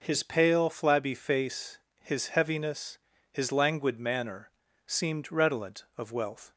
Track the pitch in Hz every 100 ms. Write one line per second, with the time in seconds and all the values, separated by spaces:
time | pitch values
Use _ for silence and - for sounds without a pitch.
0 | - 147 - - 165 170 165 - 156 147
1 | 139 123 - 135 131 - - - _ _
2 | - 135 - - 156 156 151 143 - -
3 | _ _ _ - 127 139 147 156 135 113
4 | 120 127 113 95 110 _ _ _ - -
5 | 165 156 143 160 156 127 98 101 - -
6 | 110 117 107 - -